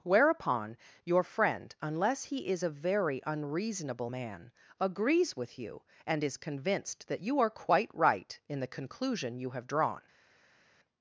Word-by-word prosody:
Whereupon, 180 - +4 0.3
your 180 +1 +5
friend, 215 +4 +1
unless 190 - 0
he 275 -2 -5
is 185 -2 0
a 175 - +2
very 155 -2 0
unreasonable 150 - -3
man, 120 -3 -9 0.3
agrees 220 - +3
with 125 0 -8
you, 115 - -10 0.2
and 155 -1 +1
is 140 -2 -1
convinced 160 +4 -3
that - - -3
you 260 +8 +2
are 225 -2 +5
quite - - +3
right - - +3
in 145 -2 -5
the 130 - -2
conclusion 145 - -4
you 130 0 -5
have 125 -2 -8
drawn. 150 +1 +1
155 Hz, 145 wpm, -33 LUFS, 130-200 Hz, 0.3 s, your